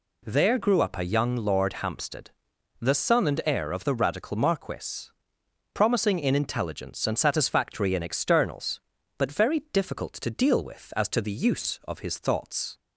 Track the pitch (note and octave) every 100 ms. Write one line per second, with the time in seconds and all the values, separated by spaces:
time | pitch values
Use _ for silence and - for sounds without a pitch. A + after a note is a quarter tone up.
0 | _ _ A2 A#2 F#3+ B3 G3+ F#3 F#2+ -
1 | F2+ A2 A#2+ B2 G#2 F#2+ F#2+ - F#2+ E2
2 | - - - _ _ _ _ _ A#2+ C#3+
3 | - A#3+ E3+ C#3+ D3+ A#2 D2+ F2+ - B2
4 | F#2+ F2+ - G#2 C#3+ E3 - C2+ - -
5 | - _ _ _ _ _ _ - A3 A#3+
6 | G#3+ F#3 C#3 C#3 D3 B2 E2+ - C2 -
7 | - A2 D3+ D#3 - C#3+ - - G2 F#2
8 | E2 - - E3 G#2 A1 - - _ _
9 | _ _ C#3 D3 A#3 D#4+ - G3 F#3+ -
10 | D#2+ - - A2 C4+ A3 C#2 A1+ - -
11 | G#2 A#2+ G#2+ G2+ A3+ - - - - E2+
12 | F2+ - - F#2 - - - - _